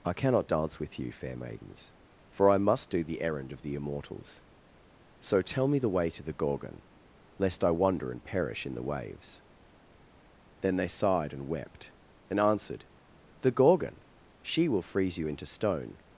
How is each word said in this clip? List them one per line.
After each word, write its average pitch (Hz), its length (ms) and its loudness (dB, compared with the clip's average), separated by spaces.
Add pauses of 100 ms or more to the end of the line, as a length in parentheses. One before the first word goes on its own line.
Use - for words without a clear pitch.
"I 87 100 -2
cannot 120 340 2
dance 80 320 0
with - 180 -8
you, 62 140 -4
fair 64 240 -8
maidens; 55 580 -12 (360)
for 98 200 6
I 101 80 6
must 101 320 2
do 87 140 0
the 78 180 -6
errand 71 300 -4
of 65 120 -14
the 71 120 -4
Immortals. 71 680 -8 (760)
So 98 220 2
tell 131 260 0
me 143 120 2
the 123 100 0
way 87 220 2
to - 120 -10
the 76 100 -6
Gorgon, 69 500 -4 (540)
lest 95 260 2
I 87 80 6
wander 82 400 2
and 62 120 -10
perish 76 420 -4
in 65 100 -6
the 60 80 -6
waves." 64 600 -8 (1160)
Then 95 160 2
they 95 100 0
sighed 90 460 0
and 69 160 -8
wept; - 420 -8 (380)
and 98 100 0
answered: 104 460 2 (560)
"The 131 100 4
Gorgon! 143 540 4 (360)
she 165 280 2
will 98 140 2
freeze 95 340 0
you 80 100 -2
into 73 180 -6
stone." 69 520 -2 (200)